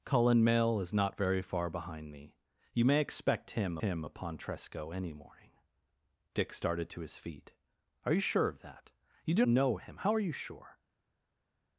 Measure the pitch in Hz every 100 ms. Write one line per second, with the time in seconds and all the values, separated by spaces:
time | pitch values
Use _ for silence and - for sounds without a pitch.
0 | - 131 120 120 113 117 117 110 90 104
1 | 98 - 95 95 90 90 87 87 85 78
2 | 76 73 71 _ _ _ _ 120 120 143
3 | 143 - - 110 - - 95 80 104 82
4 | 78 - 87 78 - 82 - 82 78 90
5 | 90 76 76 - - _ _ _ _ _
6 | _ _ _ - 92 - 87 85 82 -
7 | 78 - 90 71 - _ _ _ _ _
8 | - 180 - 196 113 73 73 - - _
9 | _ _ - 175 233 120 135 95 - -
10 | 196 220 196 139 - 76 - - _ _
11 | _ _ _ _ _ _ _